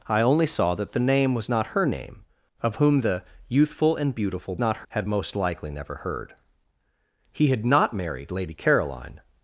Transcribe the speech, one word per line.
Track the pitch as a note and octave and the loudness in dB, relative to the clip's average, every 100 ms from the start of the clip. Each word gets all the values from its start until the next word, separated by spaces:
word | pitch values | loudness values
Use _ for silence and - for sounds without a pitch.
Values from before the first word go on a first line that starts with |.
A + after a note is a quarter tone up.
| - | 0
I | A2 | 2
only | A#2 D3+ D#3+ | 4 4 2
saw | - F2 | 2 0
that | F2+ G2+ | 0 -2
the | - | 0
name | B2 C3+ C3+ | 2 2 2
was | B2 A2 | 0 0
not | A#2 G#2+ | -2 0
her | G3 | 0
name, | E3+ C#2+ A1 - - _ _ _ | 0 -2 -8 -16 -20 _ _ _
of | A#2 - | -4 2
whom | D3 C#3+ | 4 4
the | A2+ F2+ - - - | 2 -2 -6 -20 -2
"youthful | B2+ D3+ - D#3 | 2 2 2 2
and | D#3+ C#3+ | 2 -2
beautiful" | A#2+ G2+ F2 - F2+ | -2 -4 -4 -6 -2
not | A#2 G#2+ - | -2 -2 -4
had | G#2+ G2 | -4 -2
most | G#2 - G2+ | -2 -2 -2
likely | F2+ E2 D2+ | -2 -4 -8
never | D2 C#2+ C#2+ | -10 -10 -8
heard. | F2+ C2 G#1+ - _ _ _ _ _ _ _ _ _ | -6 -8 -10 -18 _ _ _ _ _ _ _ _ _
He | - D3+ | 0 0
had | B2 A#2 | 2 2
not | C#3+ G#3 | 2 2
married | G2+ F2 C2+ C#2 | -2 -4 -6 -6
Lady | F#2 F2+ | -6 -6
Caroline. | D#2 - C#3 D2+ C2 C2 - _ _ | -2 2 2 0 -6 -12 -18 _ _